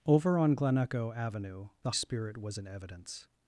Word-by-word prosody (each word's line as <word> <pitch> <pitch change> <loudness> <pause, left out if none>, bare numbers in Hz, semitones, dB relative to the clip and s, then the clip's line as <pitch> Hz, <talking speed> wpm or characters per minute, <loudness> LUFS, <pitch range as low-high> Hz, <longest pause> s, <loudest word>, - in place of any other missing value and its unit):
Over 155 +4 +6
on 155 -3 +6
Glen 135 -2 +3
Echo 120 -2 -2
Avenue 100 -4 -7
the 125 - -2
spirit 110 -1 -2
was 105 -1 -8
in 100 - -9
evidence. 95 -2 -12
115 Hz, 175 wpm, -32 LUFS, 100-130 Hz, -, Over